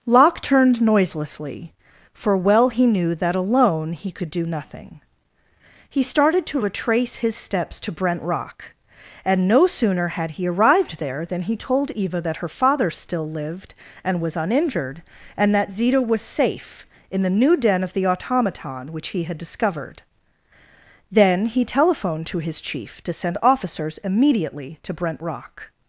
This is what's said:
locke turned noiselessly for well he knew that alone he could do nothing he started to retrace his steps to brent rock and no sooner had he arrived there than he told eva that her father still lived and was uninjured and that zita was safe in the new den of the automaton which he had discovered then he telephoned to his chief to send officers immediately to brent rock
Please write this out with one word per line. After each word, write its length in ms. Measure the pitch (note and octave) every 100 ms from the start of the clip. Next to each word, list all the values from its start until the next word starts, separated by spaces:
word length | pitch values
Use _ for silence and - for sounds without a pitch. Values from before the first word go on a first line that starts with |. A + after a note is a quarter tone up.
| -
locke 340 | A#3+ D#4 -
turned 400 | - C4+ C4 A#3
noiselessly 920 | A3 G#3+ F3+ D#3 D3 - D3 - E3 _ _ _ _
for 240 | - G#3+
well 340 | G3 F#3 G#3+ B3
he 180 | A3+ B3
knew 260 | G3+ E3+
that 220 | E3 F3
alone 580 | F#3 F#3 B3+ A#3 D#3+ D#3
he 160 | E3 G3
could 220 | - E3
do 160 | F3 E3+
nothing 520 | D#3+ - - - D3+ _ _ _ _ _ _ _ - _
he 140 | C#4
started 460 | B3+ - D4 F4+ -
to 140 | C#4+
retrace 560 | G#3 - - A3+ B3 -
his 200 | A3+ -
steps 420 | - F#3 D#3+ -
to 120 | -
brent 300 | E3 F#3 F3
rock 500 | E3 D3 A#2+ - - _ _ - - - F3+
and 200 | F#3+ F#3
no 200 | A#3 F4
sooner 420 | - G#3+ F3+ F3
had 240 | F#3 D#3+
he 160 | D#3 F3+
arrived 520 | F3 A3+ F4+ F4 -
there 260 | C#3+ C#3 E3+
than 160 | F3+
he 140 | F3 A3+
told 340 | - C4 C#4
eva 320 | - F#3 F3
that 160 | E3 -
her 100 | E3
father 420 | - C4 C#4+ F#3+
still 400 | - - E3+ D#3
lived 440 | D#3 D3+ F3+ - - - -
and 200 | - F3+
was 160 | E3 E3
uninjured 640 | E3 B3+ E4+ F3+ C3 D3+ - - - -
and 180 | G3+
that 180 | G#3 G3+
zita 280 | F#3+ A#3+ C4
was 220 | A#3 A3
safe 640 | - - A#3 A2 - - - _ _
in 120 | G3
the 80 | F#3
new 280 | G3 C4+ E4+
den 260 | A#3 F#3
of 80 | F#3
the 140 | G3 F#3
automaton 880 | F3+ - B3+ A3 - D#3 C3 C3
which 140 | D#3+ -
he 160 | F#3
had 120 | D#3+ D#3
discovered 680 | E3 - G#3+ D#3+ B2+ - _ _ _ _ _ _ _ _ _ _ _
then 320 | F#3+ G3 F3+
he 220 | A3 B3+ A#3+
telephoned 600 | C4+ E4 D#4 F3+ D#3 E3
to 100 | F3
his 240 | D#3+ D3+
chief 400 | - C3+ G2+ -
to 100 | -
send 240 | E3 F3 F3
officers 560 | B3 G#3 F3+ - D#3 -
immediately 800 | F#3 G3 D4 A#3 D#3 D3+ C3+ D#3
to 100 | -
brent 260 | E3+ E3+ D#3+
rock 520 | E3+ B2 - - - _